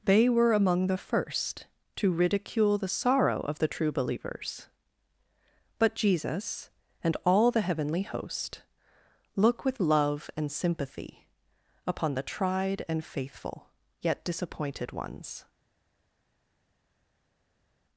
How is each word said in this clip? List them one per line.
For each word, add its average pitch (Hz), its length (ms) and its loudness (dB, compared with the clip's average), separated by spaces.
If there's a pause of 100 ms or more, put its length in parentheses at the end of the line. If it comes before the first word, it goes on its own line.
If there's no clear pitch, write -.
They 214 260 6
were 233 240 4
among 185 340 4
the 190 100 0
first - 680 -4 (300)
to 190 140 4
ridicule 202 680 2
the 202 100 -2
sorrow 196 560 2
of - 160 -4
the 156 100 2
true 156 240 0
believers. - 760 -4 (1080)
But 220 180 2
Jesus 180 760 -2 (340)
and 165 220 2
all 214 260 4
the 226 100 2
heavenly 160 420 -2
host - 580 -8 (720)
look 233 280 2
with 262 160 0
love 151 560 2
and 151 140 -2
sympathy - 760 -4 (580)
upon 160 280 -2
the 131 80 -2
tried 190 680 -2
and 160 160 -2
faithful - 640 -8 (320)
yet - 240 -2
disappointed 151 680 -6
ones. - 540 -10 (2500)